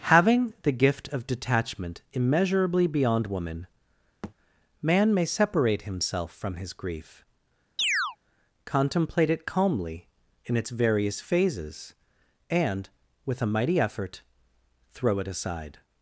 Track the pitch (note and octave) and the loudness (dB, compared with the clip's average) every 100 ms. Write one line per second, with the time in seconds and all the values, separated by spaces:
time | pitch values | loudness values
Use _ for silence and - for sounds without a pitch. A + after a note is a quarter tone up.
0 | - E3 F3+ B3 A#3+ - D3+ B2 C3+ C#3 | 8 6 8 2 0 -2 -2 4 4 2
1 | - C#3 - B2+ - A#2 - - F2 E2+ | -6 -8 -4 -6 0 0 0 -6 -8 -8
2 | _ C3 B2 D3+ F#3+ F#3+ F#3 F3 F3 D3 | _ -2 2 2 2 2 2 2 0 2
3 | B2+ A2+ G2+ F#2+ E2+ E2 F#2 _ _ _ | 2 2 0 -4 -4 -6 -12 _ _ _
4 | _ _ - _ _ _ _ _ D3+ F3+ | _ _ -16 _ _ _ _ _ 0 4
5 | G#3+ G3+ E3+ - G#3 E3+ A#2+ G2+ G#2+ F#2 | 4 2 0 0 0 4 2 0 -4 -6
6 | - F2+ E2+ - G2+ F2 F#2 - F#2 D#2+ | -4 -4 -6 -6 -8 -6 -10 -8 -6 -6
7 | - - _ _ _ _ _ - - A#5 | -10 -20 _ _ _ _ _ -6 -2 -2
8 | C6 - _ _ _ _ - C3+ C#3 E3+ | -4 -8 _ _ _ _ -4 0 0 0
9 | D#3+ - D#3 - - F#3 G3 B2+ E2 E2 | -2 0 2 0 -2 0 0 0 -4 -8
10 | _ _ _ _ - A#2+ A2 A#2 A#2 G#2+ | _ _ _ _ -2 -2 -2 0 2 2
11 | G#2 - - F3 F#3+ G#2+ D#2 - - _ | 0 -4 -2 0 2 -2 -8 -12 -18 _
12 | _ _ _ _ _ E3+ C#3 F#2+ F#2+ _ | _ _ _ _ _ 0 0 -2 -8 _
13 | _ _ - B2 A2 A2 B2+ F3+ A2 - | _ _ -6 -2 0 0 0 2 0 -2
14 | F#2+ - _ _ _ _ _ _ _ - | -8 -10 _ _ _ _ _ _ _ -2
15 | B2 G2 F#2+ F#2 F#2+ E2+ D2+ - _ _ | 0 0 -2 -6 -6 -6 -10 -16 _ _